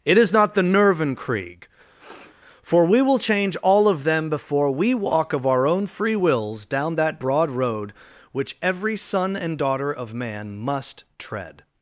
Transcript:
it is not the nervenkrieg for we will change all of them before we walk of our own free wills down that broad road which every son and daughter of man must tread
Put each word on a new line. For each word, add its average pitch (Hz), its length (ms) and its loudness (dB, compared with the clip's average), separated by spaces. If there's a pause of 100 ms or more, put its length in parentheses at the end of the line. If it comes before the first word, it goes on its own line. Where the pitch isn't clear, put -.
it 170 140 4
is 233 160 4
not 208 220 2
the 196 80 2
nervenkrieg 147 1000 0 (960)
for 170 220 4
we 202 180 6
will 262 180 4
change 202 380 0
all 202 300 4
of 160 160 0
them 160 260 0
before 143 400 0
we 170 240 0
walk 160 380 0
of 135 160 -2
our 131 180 2
own 185 220 0
free 220 300 -4
wills 113 500 0
down 151 300 -4
that 156 240 -2
broad 143 300 0
road 117 420 -4 (400)
which 131 280 -6
every 185 360 -2
son 190 400 -2
and 170 200 -4
daughter 139 360 -2
of 113 220 -10
man 107 420 -8
must 135 480 -8 (120)
tread 87 460 -12 (200)